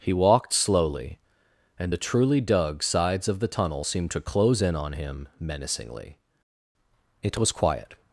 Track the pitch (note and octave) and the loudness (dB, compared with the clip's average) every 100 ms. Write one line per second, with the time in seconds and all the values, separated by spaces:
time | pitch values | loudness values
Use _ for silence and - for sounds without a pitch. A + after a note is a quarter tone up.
0 | - F2+ F#2 A#2+ - - - F#2 D#2+ C#2+ | 0 4 6 6 4 -2 2 2 2 -2
1 | B1 - _ _ _ _ _ - F2+ F2 | -10 -14 _ _ _ _ _ -8 -4 -4
2 | - A#2+ C3 C#3+ A#2 F#2+ D#2 D2+ - F2+ | 0 2 4 2 2 2 2 -4 -2 0
3 | F2 F#2 G#2+ G2 A2+ - F2 C#2+ D2 F#2+ | 0 0 -2 -2 -4 -2 -2 -2 -4 -4
4 | E2+ F#2 - G2+ A2 A#2 F#2 D#2+ D2 D2 | -4 -6 -2 2 4 4 0 0 -6 -8
5 | C#2+ C#2 C#2 _ D#2+ D2 C2+ - A1+ A1 | -8 -10 -14 _ -8 -8 -8 -8 -8 -14
6 | - - _ _ _ _ _ _ _ _ | -14 -20 _ _ _ _ _ _ _ _
7 | _ _ G#2 A#2 A2 - E2 C2 - - | _ _ -4 0 -2 2 0 0 -10 -20
8 | _ | _